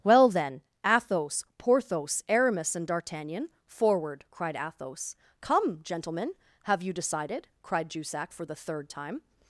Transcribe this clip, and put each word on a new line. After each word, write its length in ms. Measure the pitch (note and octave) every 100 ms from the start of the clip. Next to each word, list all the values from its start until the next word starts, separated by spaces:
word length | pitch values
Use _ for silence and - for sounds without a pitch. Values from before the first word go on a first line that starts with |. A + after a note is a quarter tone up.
"Well, 260 | G3 B3 B3+
then, 320 | F3+ C#3+ C3 _ _
Athos, 580 | G3+ A3+ - F#3 D3 - - _
Porthos, 640 | A#3+ C4 - E3+ D3 - -
Aramis, 480 | A3 B3+ F#3+ D#3
and 120 | F3 E3+
D'Artagnan, 640 | E3+ - D#3 D3+ F3 D#4+ _ _
forward!" 580 | - A3 F#3+ D#3 C#3 -
cried 240 | - E3
Athos. 600 | C#3+ D3+ - C3 - - - _ _
"Come, 400 | - D#4+ F#4+ D#3+
gentlemen, 500 | - E3+ E3 E3 C4 F#4+ _ _
have 180 | - G3
you 120 | F3+
decided?" 540 | F3 - D#3 D3+ A3+ - _
cried 280 | - F3 D#3+
Jussac 440 | D#3+ D3+ D3+ E3
for 140 | - D#3+
the 100 | D3+
third 360 | - D#3 C#3+
time. 320 | - C#3+ C4+ _ _